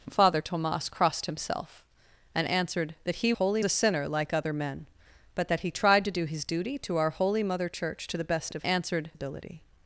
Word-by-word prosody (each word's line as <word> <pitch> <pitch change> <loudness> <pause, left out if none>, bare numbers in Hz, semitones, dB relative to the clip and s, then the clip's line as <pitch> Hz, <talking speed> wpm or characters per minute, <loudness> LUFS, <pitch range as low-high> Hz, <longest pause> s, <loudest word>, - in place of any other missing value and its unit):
Father 185 -6 +6
Tomas 160 -1 -2
crossed - - +2
himself, - - -6 0.5
and 165 -2 +1
answered 170 -2 0
that 175 -1 -2
he 235 +5 +3
holy 210 -1 +2
a 200 - +2
sinner 185 -9 +3
like 155 +1 -2
other 155 -1 0
men, 145 0 -5 0.5
but 180 -1 -2
that 170 -1 +1
he 180 - -3
tried 200 +3 +6
to 205 - -1
do 175 -3 -1
his 155 -2 -5
duty 185 +12 -3
to 180 -9 -3
our 155 0 +3
holy 195 +6 +1
Mother 180 -3 -1
Church 165 -2 -5
to - - -4
the 165 - -3
best 165 -1 -2
of 155 - -8
answered 175 -3 0
ability. 160 +4 -10
170 Hz, 200 wpm, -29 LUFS, 160-190 Hz, 0.5 s, Father